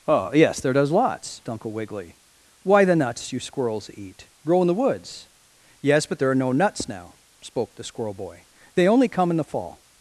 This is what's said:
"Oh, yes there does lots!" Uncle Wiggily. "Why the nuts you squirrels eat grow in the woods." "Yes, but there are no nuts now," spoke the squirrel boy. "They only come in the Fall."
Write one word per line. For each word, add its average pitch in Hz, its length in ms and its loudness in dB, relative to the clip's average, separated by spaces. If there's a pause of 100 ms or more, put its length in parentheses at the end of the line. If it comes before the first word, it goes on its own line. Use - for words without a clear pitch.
"Oh, 117 260 0
yes 143 260 4
there 131 140 -2
does 139 180 0
lots!" 175 560 -4
Uncle 113 240 -10
Wiggily. 104 460 -10 (440)
"Why 202 220 6
the 180 120 4
nuts 127 360 -2
you 127 80 -6
squirrels 113 540 -6
eat 98 340 -18 (160)
grow 170 160 2
in 180 80 2
the 175 60 2
woods." 196 560 -4 (500)
"Yes, 143 260 4
but 180 120 -8
there 135 120 2
are 131 60 2
no 131 160 0
nuts 175 380 0
now," 90 240 -14 (260)
spoke - 360 -8
the 117 80 -16
squirrel 110 280 -8
boy. 92 320 -14 (300)
"They 180 120 4
only 233 220 4
come 175 220 0
in 165 80 0
the 151 80 -2
Fall." 90 360 -8 (180)